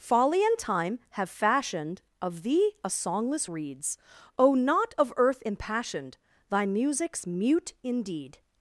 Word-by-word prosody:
Folly 265 +11 +4
and 450 +1 +4
Time 195 - -2
have 195 -3 -4
fashioned 195 - 0 0.2
Of 175 -2 -5
thee 360 - +3
a - - -3
songless 210 - -1
reeds; 150 -4 -5 0.4
O 265 +1 +7
not 340 - +2
of 290 -6 +3
earth 255 +1 +3
impassioned! 215 - -5 0.3
Thy 200 0 +2
music's 275 - -1
mute 250 - +1
indeed. 200 - -5
235 Hz, 135 wpm, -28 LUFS, 180-280 Hz, 0.4 s, O